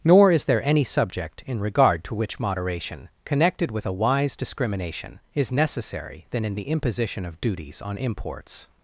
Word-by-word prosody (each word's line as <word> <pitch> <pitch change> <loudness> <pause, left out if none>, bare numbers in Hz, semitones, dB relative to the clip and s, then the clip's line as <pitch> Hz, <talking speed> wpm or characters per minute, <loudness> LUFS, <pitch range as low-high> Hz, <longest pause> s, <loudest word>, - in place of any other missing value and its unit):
Nor 190 +4 +10
is 160 -5 +4
there 130 -5 +3
any 150 +1 +4
subject 90 - -1
in 125 -4 -4
regard 100 -5 +4
to - - -6
which 110 0 -3
moderation, 90 -4 -3 0.2
connected 170 +3 +2
with 110 -1 -5
a - - -1
wise 130 +9 +2
discrimination, 100 - -4
is 140 -4 +1
necessary 130 - -1
than 115 -3 -2
in 105 - -3
the 105 +5 -7
imposition 120 - -1
of 85 -1 -11
duties 85 -10 -3
on 100 0 -6
imports. 120 -5 -5
110 Hz, 170 wpm, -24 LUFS, 95-140 Hz, 0.2 s, Nor